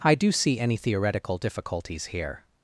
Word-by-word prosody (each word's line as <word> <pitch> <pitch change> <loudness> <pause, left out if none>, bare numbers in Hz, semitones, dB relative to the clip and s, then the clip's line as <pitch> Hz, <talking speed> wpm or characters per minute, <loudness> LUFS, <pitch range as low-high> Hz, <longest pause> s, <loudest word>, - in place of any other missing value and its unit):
I 155 -1 +8
do 205 +5 +4
see 145 -8 +3
any 120 -1 +1
theoretical 105 -4 0
difficulties 85 -1 -5
here. - - -6
105 Hz, 160 wpm, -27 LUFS, 90-135 Hz, -, I